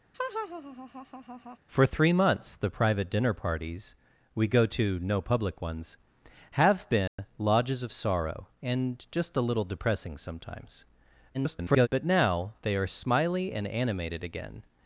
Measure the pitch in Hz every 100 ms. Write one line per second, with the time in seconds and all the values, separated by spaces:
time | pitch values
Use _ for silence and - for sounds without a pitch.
0 | _ - 508 415 403 339 277 254 262 262
1 | 269 262 247 247 240 247 _ - 131 -
2 | 160 180 190 101 - - 101 - 110 101
3 | 90 104 123 98 92 80 80 87 - -
4 | _ _ _ - 107 123 113 - 107 90
5 | 92 101 - 120 101 - 85 82 80 -
6 | _ _ - - - - 165 190 - 110
7 | 92 - 98 - 104 110 123 131 123 -
8 | 110 90 80 - - _ 127 127 127 123
9 | - 165 170 - 120 113 92 92 117 101
10 | 87 73 - 82 - 87 - - - _
11 | _ _ _ 135 135 - 127 143 120 131
12 | 165 185 117 85 95 - 110 98 95 -
13 | 127 123 165 180 185 107 101 113 127 95
14 | 82 82 87 85 50 73 - _